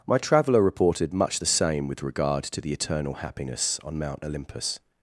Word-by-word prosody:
My 125 - +4
traveller 140 -5 +5
reported 90 -3 +2
much - - +1
the - - -8
same 75 -3 +3
with 70 0 -8
regard 70 +1 -1
to - - -6
the 75 - -6
eternal 75 -1 -3
happiness 65 -3 -2
on 75 +1 -8
Mount 70 -2 -6
Olympus. 75 -2 -5
75 Hz, 180 wpm, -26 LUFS, 70-85 Hz, -, traveller